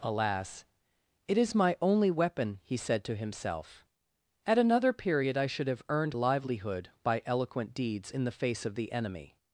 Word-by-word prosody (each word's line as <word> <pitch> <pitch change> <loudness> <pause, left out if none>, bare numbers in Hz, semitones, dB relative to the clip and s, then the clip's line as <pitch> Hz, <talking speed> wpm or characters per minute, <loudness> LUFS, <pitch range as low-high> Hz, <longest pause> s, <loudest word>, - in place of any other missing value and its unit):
Alas, 105 -4 -2 0.6
it 200 +3 +2
is 235 -1 +4
my 180 -4 +5
only 200 +2 +5
weapon," 160 - 0
he 105 - -4
said 115 -3 -1
to 115 - -3
himself." 105 -1 -7 0.6
At 220 +2 +4
another 245 +2 +6
period 145 - 0
I 135 0 +2
should 140 +2 -3
have 130 -3 -2
earned 150 -2 0
livelihood 120 -7 -1
by 115 -1 +1
eloquent 125 -2 -2
deeds 110 -5 -4
in 135 0 -3
the 120 - -2
face 120 -3 -2
of 110 - -5
the 110 0 -5
enemy." 95 -11 -6
125 Hz, 170 wpm, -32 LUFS, 110-165 Hz, 0.6 s, another